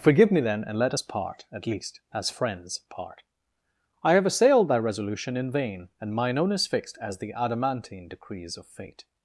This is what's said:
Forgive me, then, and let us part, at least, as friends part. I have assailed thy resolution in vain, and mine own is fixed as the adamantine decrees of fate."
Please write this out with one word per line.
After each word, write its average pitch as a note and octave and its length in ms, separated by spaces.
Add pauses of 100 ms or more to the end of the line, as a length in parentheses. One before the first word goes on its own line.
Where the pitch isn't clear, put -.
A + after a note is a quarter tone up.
Forgive F3+ 300
me, E3+ 100
then, A2 220
and G#2+ 160
let B2+ 160
us D3 80
part, - 500
at - 160
least, G#2+ 320 (140)
as G2+ 160
friends F#2 580
part. - 360 (800)
I D#3+ 80
have G3 140
assailed A#3 420
thy C3+ 80
resolution A2 600
in B2+ 120
vain, G#2+ 380 (140)
and G#2+ 120
mine B2 220
own F3+ 160
is F#3+ 140
fixed - 340
as G#2 160
the G#2 160
adamantine A#2 720
decrees F2 520
of F2 80
fate." - 400 (180)